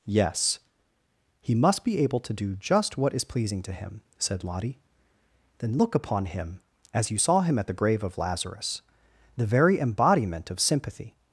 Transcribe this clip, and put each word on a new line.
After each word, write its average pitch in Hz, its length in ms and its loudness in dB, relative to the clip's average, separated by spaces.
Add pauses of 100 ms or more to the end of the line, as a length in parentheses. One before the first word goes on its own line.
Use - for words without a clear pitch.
"Yes. 101 540 0 (800)
He 120 140 0
must 156 280 4
be 220 160 -2
able 127 200 2
to - 140 -6
do 101 220 -4
just 190 420 0
what 135 160 0
is 123 100 -2
pleasing 104 400 -4
to 95 100 -10
Him," 98 280 -12 (160)
said - 260 -4
Lottie. 92 360 -6 (800)
"Then 120 200 -2
look 226 180 2
upon 98 320 0
Him 87 340 -8 (320)
as 110 180 0
you 107 80 -2
saw 180 260 4
Him 165 160 2
at 101 100 -2
the 104 80 -4
grave 107 280 2
of 95 160 -6
Lazarus, 87 640 -6 (540)
the 117 100 0
very 143 340 6
embodiment 113 720 2
of 95 100 -6
sympathy. 117 540 -2 (180)